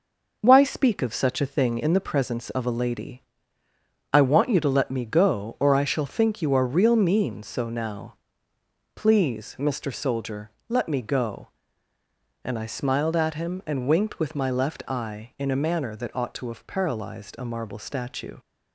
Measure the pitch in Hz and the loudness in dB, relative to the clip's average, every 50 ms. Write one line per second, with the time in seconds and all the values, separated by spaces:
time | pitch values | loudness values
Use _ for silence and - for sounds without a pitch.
0 | _ _ _ _ _ _ _ _ - 226 254 269 285 - - - - 254 202 - | _ _ _ _ _ _ _ _ 6 8 8 8 8 4 2 2 2 2 2 2
1 | 135 117 - - - 127 - - 139 127 _ - 131 120 117 117 117 151 170 190 | -2 -4 -2 0 0 0 2 0 -4 -2 _ 0 2 2 0 0 0 2 2 2
2 | - - - 143 127 - 120 117 - - - 127 113 123 117 117 123 123 120 110 | 0 0 0 0 0 0 -2 -6 -4 -4 -4 -2 -2 0 -2 0 -2 -2 -2 -4
3 | 113 - 127 - _ _ _ _ _ _ _ _ _ _ _ _ _ _ _ _ | -6 -10 -12 -14 _ _ _ _ _ _ _ _ _ _ _ _ _ _ _ _
4 | _ _ - 147 143 127 139 170 247 - 233 165 - 143 131 139 - - 135 131 | _ _ 4 4 6 6 4 4 4 4 2 2 2 4 2 2 0 0 -2 -4
5 | 120 107 110 156 196 185 127 101 101 110 - _ 139 143 139 139 143 135 - 160 | -4 0 2 4 4 4 2 0 -4 -8 -4 _ 2 4 4 4 2 0 -2 -4
6 | 143 135 - - 226 220 208 - 165 143 135 131 131 123 127 170 208 233 233 226 | -4 -4 0 0 0 0 2 -2 0 2 2 2 2 2 2 2 4 4 4 4
7 | 202 165 190 220 190 120 107 - 107 - - 135 120 117 117 117 113 110 104 101 | 4 2 2 2 0 0 -4 -8 -12 -8 -4 -4 -4 -2 -2 -4 -4 -4 -6 -8
8 | 104 110 - _ _ _ _ _ _ _ _ _ _ _ _ _ _ _ _ - | -12 -14 -16 _ _ _ _ _ _ _ _ _ _ _ _ _ _ _ _ 0
9 | - 214 220 214 180 135 117 110 110 - - - 139 147 143 - - 143 - - | 2 4 4 4 4 2 0 -6 -10 -14 -8 -2 -2 -2 -2 -2 -6 -6 -6 -2
10 | - 135 120 113 104 - 107 104 107 - _ _ _ _ 226 254 - - 151 131 | -2 -2 -2 -2 -4 -6 -8 -8 -8 -12 _ _ _ _ -2 -2 0 0 -4 -4
11 | 113 107 143 135 123 110 - - - _ _ _ _ _ _ _ _ _ _ _ | -2 -2 0 0 0 -2 -4 -8 -14 _ _ _ _ _ _ _ _ _ _ _
12 | _ _ _ _ _ _ _ _ _ - 123 110 110 113 - - - 135 131 143 | _ _ _ _ _ _ _ _ _ -6 -4 -4 -6 -6 -6 -4 -2 0 0 0
13 | 151 160 160 165 160 160 156 151 165 170 185 185 - - 151 135 123 131 156 180 | 0 0 0 0 -2 -2 -2 -4 -6 -6 -6 -6 -6 -4 -4 -2 2 2 2 2
14 | 214 208 - - 160 139 - 147 135 131 127 127 131 151 - - - - 131 123 | 2 -2 -2 -6 -6 -4 -2 -2 -2 0 0 0 0 -2 -4 -8 -6 -6 -4 -4
15 | 117 110 104 104 113 123 _ - 143 135 131 135 151 160 175 165 139 113 107 107 | -4 -6 -8 -8 -12 -14 _ -6 -4 -2 -2 -2 -2 -2 -2 -2 -4 -4 -6 -6
16 | 123 113 - 123 120 - _ - 127 120 113 - _ - - 190 190 160 123 110 | -8 -6 -4 -4 -6 -6 _ -8 -8 -8 -8 -10 _ -8 -4 -2 -2 -2 -2 -4
17 | 104 101 104 104 107 - - - 123 120 117 117 113 101 107 107 - - - 127 | -6 -8 -10 -12 -12 -14 -10 -8 -6 -6 -4 -6 -6 -8 -8 -12 -10 -6 -6 -6
18 | 123 123 - - - - - - _ _ _ _ _ _ | -6 -6 -10 -10 -10 -10 -12 -14 _ _ _ _ _ _